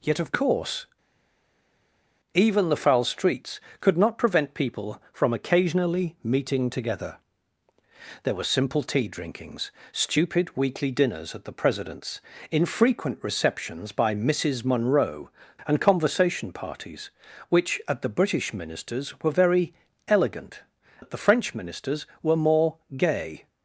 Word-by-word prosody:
Yet, 155 +2 0
of 170 - -3
course, - - 0 1.5
even 200 -2 +4
the 150 - +3
foul 125 -2 +4
streets - - -1 0.2
could 195 -4 +4
not 215 +5 +3
prevent 170 - +2
people 105 -6 -5
from 120 - +1
occasionally 175 +4 +1
meeting 130 +1 0
together. 115 -6 -5 1.1
There - - 0
were - - -6
simple 135 +3 +1
tea 130 -7 0
drinkings, - - -9 0.2
stupid 175 0 +1
weekly 135 0 -1
dinners 120 - 0
at - - -13
the - - -11
President's, - - -2 0.3
infrequent 170 - +2
receptions 95 +5 -2
by 110 -1 +2
Missus 130 +2 0
Monroe, 125 - +1 0.4
and 150 0 +2
conversation 180 -1 +2
parties, - - -10 0.4
which 175 0 +3
at 145 -4 -2
the 130 - -2
British 185 - 0
minister's 105 - -7
were 155 - +2
very 180 0 +3 0.3
"elegant," 210 -1 +1 0.3
at - - -22
the - - -8
French 220 +4 +4
minister's 115 - -6 0.2
were 160 0 +3
more 155 0 +3 0.2
gay. 145 - -1
150 Hz, 125 wpm, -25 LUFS, 125-175 Hz, 1.5 s, even